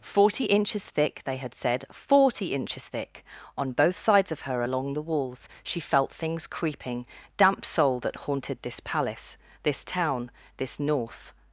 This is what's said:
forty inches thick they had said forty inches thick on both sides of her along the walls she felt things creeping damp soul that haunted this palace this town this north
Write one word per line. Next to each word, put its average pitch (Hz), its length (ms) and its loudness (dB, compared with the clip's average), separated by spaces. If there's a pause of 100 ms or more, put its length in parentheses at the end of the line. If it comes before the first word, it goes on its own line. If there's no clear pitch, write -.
forty 202 440 2
inches 208 400 0
thick - 400 0
they 131 120 -4
had 131 160 -8
said 127 380 0
forty 269 600 4
inches - 340 -4
thick - 360 -8 (340)
on 131 140 -2
both 156 260 4
sides 202 340 4
of 156 100 -6
her 127 220 0
along 131 320 -2
the 151 100 -4
walls 139 460 -2 (140)
she - 180 -4
felt - 320 2
things 160 340 -4
creeping 127 580 -4 (320)
damp - 280 4
soul 135 360 2
that 110 160 -2
haunted 139 460 -4
this - 180 -6
palace - 560 -4 (260)
this - 220 0
town 139 460 -2 (260)
this - 220 -4
north 143 540 -2 (200)